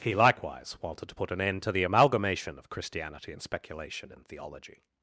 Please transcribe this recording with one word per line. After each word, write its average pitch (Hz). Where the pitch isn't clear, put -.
He 110
likewise 90
wanted 82
to -
put 92
an 90
end 95
to 98
the 92
amalgamation 101
of -
Christianity 78
and 67
speculation -
in -
theology. 73